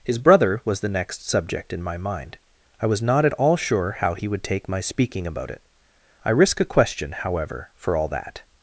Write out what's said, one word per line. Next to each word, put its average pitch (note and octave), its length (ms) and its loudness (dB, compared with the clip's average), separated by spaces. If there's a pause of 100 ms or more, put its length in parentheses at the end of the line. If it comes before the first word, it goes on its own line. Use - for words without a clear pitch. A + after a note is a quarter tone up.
His A#2 140 -2
brother B2 480 6
was G#2 140 0
the G#2 100 -2
next F#2+ 400 -4
subject - 440 -2
in F2 80 -6
my E2+ 160 -6
mind. F2+ 400 -8 (440)
I A#2 60 0
was A2 140 2
not B2+ 240 4
at D3 80 4
all D3+ 220 4
sure G2+ 440 0
how E2+ 160 0
he G#2 120 -6
would G2+ 160 -2
take - 240 -4
my F#2+ 140 -4
speaking F#2+ 460 -2
about C2 240 -8
it. - 100 -12 (600)
I A2 80 -2
risk C3+ 280 4
a - 60 2
question - 460 0
however, D#2 640 -6
for - 200 -2
all D#2 140 0
that. - 320 -8 (220)